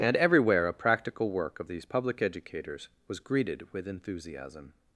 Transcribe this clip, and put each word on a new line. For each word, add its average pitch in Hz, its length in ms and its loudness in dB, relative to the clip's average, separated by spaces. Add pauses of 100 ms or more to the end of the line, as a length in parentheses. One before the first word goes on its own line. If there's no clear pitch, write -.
And 120 160 2
everywhere 120 500 6
a 87 60 0
practical 113 580 0
work 90 300 -4
of 82 80 -8
these 85 180 -8
public 127 380 -4
educators 85 680 -6 (200)
was 95 100 -6
greeted 95 540 -4
with 95 160 -8
enthusiasm. 78 840 -10 (200)